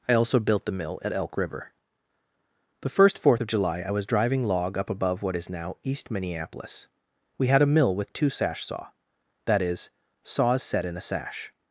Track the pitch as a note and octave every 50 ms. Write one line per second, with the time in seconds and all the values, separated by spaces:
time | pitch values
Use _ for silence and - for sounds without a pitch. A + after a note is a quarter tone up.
0 | _ - B2 A#2 A#2 - - B2 G#2+ A2 G#2+ G2 _ - F#2+ F#2 E2 D#2 F2+ -
1 | - G#2 F#2 G2 F2 - - G2+ F#2 E2 - - - - _ _ _ _ _ _
2 | _ _ _ _ _ _ _ _ _ _ _ _ _ _ _ _ - C3+ - -
3 | G3 G3+ - - - D3+ B2 A#2 A#2 A2 A#2 G#2 F#2+ E2+ E2 F2 F2 F#2+ G2+ G#2
4 | G2 - A2+ G#2 A2+ B2 C3+ C3 B2 G#2+ F#2 F2+ F2+ F#2 G2 G2 G2 - G2+ F#2+
5 | F#2+ F#2 F#2 F#2 G2+ F#2+ F2+ F2 E2+ - F#2 E2+ E2+ F2 - _ _ C3+ C#3 -
6 | - - A2+ G2 F#2 F2+ E2+ E2 D#2+ - - - - - - - - _ _ _
7 | _ _ _ _ _ _ _ - C3+ B2 C3+ C#3 D3 C#3+ D3 D#3+ C#3 G2+ F#2 G2
8 | G2+ _ _ - D3+ C#3+ - - A2 E2+ D#2 - - - - - - - _ _
9 | _ _ _ _ _ _ _ _ _ - G#2+ G2 F#2 F2 F2+ F2+ - - _ _
10 | _ _ _ _ _ - - - B2+ A#2+ B2+ C3 - - - F#2+ F2 F2+ E2+ F2
11 | - - G2+ D#2+ - - - - - - _ _ _ _